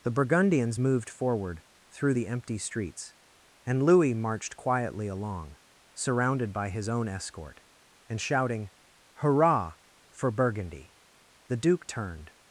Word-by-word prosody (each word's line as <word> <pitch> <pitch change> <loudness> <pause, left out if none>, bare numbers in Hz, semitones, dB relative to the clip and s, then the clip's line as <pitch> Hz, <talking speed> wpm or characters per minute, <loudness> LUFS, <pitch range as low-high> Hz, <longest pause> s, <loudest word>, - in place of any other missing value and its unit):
The 120 - -1
Burgundians 140 - +3
moved 130 -2 +1
forward 100 -10 -3 0.3
through 140 -2 +1
the 120 -3 -1
empty 120 -1 -5
streets; - - -6 0.5
and 125 +2 0
Louis 165 -3 +7
marched 110 -1 -4
quietly 120 -5 -1
along, 95 -6 -8 0.4
surrounded 125 -3 0
by 100 -1 -3
his 105 +2 -6
own 115 -1 -1
escort, 95 -2 -10 0.5
and 110 -2 -6
shouting, 120 -5 0 0.5
"Hurrah 145 - +4 0.3
for 130 - -1
Burgundy!" 105 - -2 0.5
The 125 - -2
duke 170 +7 +2
turned 85 - -8
120 Hz, 125 wpm, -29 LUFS, 105-130 Hz, 0.5 s, Louis